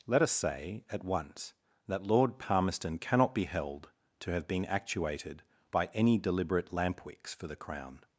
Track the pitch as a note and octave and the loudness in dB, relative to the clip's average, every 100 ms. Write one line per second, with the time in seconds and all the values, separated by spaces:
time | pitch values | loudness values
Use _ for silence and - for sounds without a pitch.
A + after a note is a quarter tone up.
0 | - B2+ D#3+ - E2 C#2 D#2+ G#2+ - G#2 | 2 2 4 2 -2 -2 -8 -10 -8 -6
1 | F#2 F#2 D2 - - _ _ _ - F#2+ | -2 -2 -2 -14 -16 _ _ _ -6 -4
2 | G2 A2+ C3 G#2 - F#2+ F#2+ - F2 D#2+ | 4 6 6 0 2 4 4 0 -4 -6
3 | - B2+ B2+ - F2+ F2 D2 D2 - _ | 2 4 4 2 -2 -2 -4 -8 -14 _
4 | _ _ - F2 D#2+ F#2 F#2+ G2 - - | _ _ -4 -4 -2 -2 0 -4 -4 -4
5 | D#2 D2 D#2 D2+ _ _ _ F2 F2 A2 | -4 -4 -10 -14 _ _ _ -2 0 2
6 | A#2 A2 F#2 F2+ E2+ F2+ - F2 F2+ F2 | 4 4 2 0 2 0 0 -2 0 -2
7 | - - - - E2 D2 - D2 C2+ C2+ | -10 -14 -14 -10 -10 -10 -8 -8 -10 -16
8 | _ | _